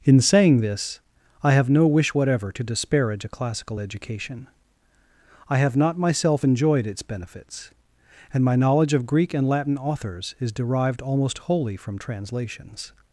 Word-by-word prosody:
In 135 -2 +8
saying 165 -2 +6
this 100 -2 -5 0.4
I 145 - +4
have 135 -1 +4
no 150 +4 +6
wish 155 -1 +3
whatever 130 -9 0
to 125 - -7
disparage 115 -2 -1
a - - -8
classical 110 -2 -7
education. 110 +5 -10 1.0
I 140 - 0
have 140 -1 +1
not 160 +4 +2
myself 165 -4 +1
enjoyed 135 -1 +2
its 100 -3 -8
benefits, 90 -5 -13 0.6
and 130 -1 +1
my 125 -1 +2
knowledge 145 +4 +3
of 130 -5 +1
Greek 160 +6 +1
and 135 -3 0
Latin 140 0 -1
authors 125 -11 -7
is 120 -3 -4
derived 130 +2 -2
almost 135 -1 -2
wholly 155 - -2
from 100 +1 -11
translations. 110 +2 -10
130 Hz, 155 wpm, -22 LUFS, 110-145 Hz, 1.0 s, In